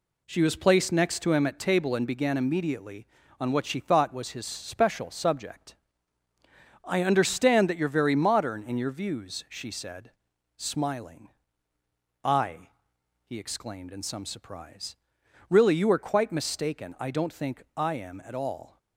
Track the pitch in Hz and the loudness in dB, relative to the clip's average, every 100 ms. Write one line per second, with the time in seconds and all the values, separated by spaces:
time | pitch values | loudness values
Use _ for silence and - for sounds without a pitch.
0 | _ _ _ 175 160 - 190 185 - 170 | _ _ _ 2 2 4 4 4 4 0
1 | 170 - 175 156 139 - - 185 147 120 | 0 0 0 2 2 -2 0 2 2 -2
2 | 120 123 143 139 131 170 170 120 101 101 | -2 -2 -2 0 0 0 -2 -4 -8 -16
3 | - _ _ _ 127 143 - 139 - 165 | -18 _ _ _ -2 -2 -2 -8 2 4
4 | 143 127 120 127 - - - - 226 - | 4 -4 -10 -10 -10 -12 -14 2 2 2
5 | 87 - 170 143 98 - - _ _ _ | -10 0 0 0 -6 -18 -20 _ _ _
6 | _ _ _ _ _ _ - _ - 185 | _ _ _ _ _ _ -20 _ -4 0
7 | 185 190 180 - 254 233 185 170 151 151 | 4 4 4 4 6 6 4 2 0 2
8 | 147 143 180 226 147 107 107 120 131 135 | 4 4 4 2 0 -6 -4 -4 -4 -4
9 | 202 131 92 - - - 117 - 98 90 | -6 -6 -8 -12 -12 -14 -12 -10 -12 -14
10 | - _ _ _ _ _ - 151 143 131 | -18 _ _ _ _ _ -6 -2 -2 -4
11 | 87 90 104 _ _ _ _ _ _ _ | -12 -18 -20 _ _ _ _ _ _ _
12 | _ _ 131 139 107 82 90 _ _ _ | _ _ 0 2 0 -8 -20 _ _ _
13 | _ _ _ 117 - - 117 95 90 98 | _ _ _ -12 -10 -10 -10 -12 -12 -10
14 | 95 107 98 - - 92 76 101 - - | -10 -8 -10 -12 -14 -16 -16 -14 -14 -14
15 | _ _ _ _ _ 190 233 165 214 175 | _ _ _ _ _ 6 6 4 4 2
16 | - 208 220 156 - - 156 - 90 - | 2 0 2 -2 -4 -4 -6 -6 -12 -8
17 | 131 139 165 - 139 123 _ - 160 147 | -4 -2 -4 -4 -8 -8 _ -4 -4 -4
18 | 92 95 120 127 135 85 82 _ _ | -10 -14 -10 -6 -6 -8 -14 _ _